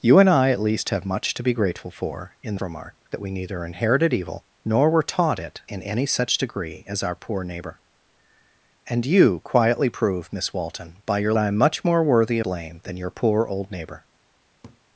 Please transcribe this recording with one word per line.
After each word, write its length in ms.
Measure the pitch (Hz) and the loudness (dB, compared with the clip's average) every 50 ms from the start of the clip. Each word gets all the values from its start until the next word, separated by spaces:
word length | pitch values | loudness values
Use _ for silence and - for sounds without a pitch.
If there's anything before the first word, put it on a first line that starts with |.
| - | 6
You 140 | 117 135 | 8 8
and 100 | 185 196 | 8 8
I 220 | 196 170 139 131 135 | 8 6 4 4 2
at 100 | 123 98 | 2 0
least 300 | 107 107 110 110 - - | 0 -2 -2 -2 -2 -4
have 160 | 113 92 85 | -4 -4 -2
much 300 | 95 92 107 - - - | -2 -4 -2 -4 -4 -6
to 80 | - 120 | -2 -2
be 100 | 131 120 | -2 0
grateful 380 | 123 104 92 87 - - 92 | 2 0 0 -2 -4 -10 -12
for 440 | - - 95 80 82 92 87 - _ _ | -8 -6 -6 -6 -6 -8 -12 -14 _ _
in 140 | - 117 | -8 -6
the 80 | 101 95 | -4 -4
remark 340 | 104 87 82 76 - 85 _ _ _ _ - | -4 -6 -8 -10 -12 -14 _ _ _ _ -10
that 80 | - | -8
we 100 | 101 98 | -8 -8
neither 340 | 95 95 92 87 98 87 85 | -6 -6 -6 -6 -6 -6 -6
inherited 480 | 85 87 - 113 110 123 139 160 160 127 | -8 -4 -2 2 2 2 2 2 0 0
evil 300 | 98 85 - - 85 _ _ _ _ _ | -2 -2 -6 -8 -10 _ _ _ _ _
nor 240 | 113 110 120 143 156 | 0 2 4 4 4
were 140 | 160 165 151 | 4 2 0
taught 360 | - - - 175 160 117 85 | 0 0 0 0 0 0 -4
it 220 | 82 78 _ - _ - | -6 -10 _ -16 _ -10
in 120 | 110 95 | -10 -8
any 240 | 95 98 104 117 139 | -6 -2 -2 -2 -2
such 320 | 139 - - 123 - - | -2 -2 -2 0 -2 0
degree 460 | - 139 113 - 101 87 80 82 85 - - | -2 -2 -4 -4 -8 -8 -8 -10 -12 -10 -8
as 160 | 101 98 101 | -6 -4 -4
our 100 | 90 87 | -4 -6
poor 300 | _ - - 107 95 92 | _ -8 -6 -6 -4 -4
neighbor." 340 | 90 87 87 85 82 78 _ _ _ _ _ _ _ _ _ _ _ _ _ _ _ _ _ _ _ _ _ _ | -6 -8 -8 -10 -10 -14 _ _ _ _ _ _ _ _ _ _ _ _ _ _ _ _ _ _ _ _ _ _
"And 200 | - 120 120 117 | -4 -4 -2 0
you 340 | 131 170 202 165 113 90 80 _ | 2 6 6 6 6 4 0 _
quietly 440 | - - 123 113 113 120 - 143 123 | 2 4 4 4 4 2 2 0 -2
prove, 440 | - - 117 104 92 90 85 - - | 0 0 0 0 0 -2 -4 -6 -8
Miss 200 | 95 - - - | -6 -6 -6 -4
Walton, 440 | 95 82 82 - - 87 85 87 95 _ | -6 -6 -6 -8 -12 -14 -14 -18 -12 _
by 140 | - 101 104 | -2 -2 0
your 160 | 104 107 110 110 | 0 0 2 2
I 80 | 107 | 2
am 100 | 101 101 | 0 2
much 280 | 104 123 160 - - - | 2 2 2 2 0 0
more 180 | 180 170 170 | 0 2 2
worthy 380 | 160 151 127 113 113 110 120 113 | 2 4 4 4 4 2 0 -2
blame 420 | 110 92 90 85 82 78 82 87 _ | 0 -2 -4 -4 -8 -12 -14 -12 _
than 120 | - 92 | -10 -8
your 140 | 90 90 90 | -6 -6 -8
poor 380 | - - - 113 104 107 117 - | -4 0 0 2 2 2 0 0
old 240 | 98 98 98 - | -2 -6 -6 -6
neighbor." 320 | 101 90 80 - 85 - _ _ _ _ _ _ _ _ _ _ _ _ - - - _ _ _ _ | -8 -10 -10 -12 -14 -18 _ _ _ _ _ _ _ _ _ _ _ _ -20 -20 -20 _ _ _ _